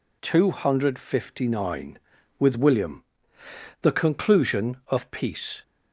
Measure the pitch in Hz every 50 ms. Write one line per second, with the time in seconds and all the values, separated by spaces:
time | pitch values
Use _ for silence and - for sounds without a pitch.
0 | _ _ _ _ - - - 165 202 196 139 - - 143 135 131 139 143 127 -
1 | - - - 123 - - _ - 127 120 113 107 101 90 82 69 69 71 - -
2 | _ _ _ _ _ _ _ _ 135 139 131 117 131 151 135 107 92 80 69 -
3 | _ _ _ _ _ _ _ _ - - - - - - - _ - 156 - -
4 | - 160 147 - - - 208 180 131 - - 104 104 120 123 - _ - 139 127
5 | - _ - - - 107 85 - - - - - _ _ _ _ _ _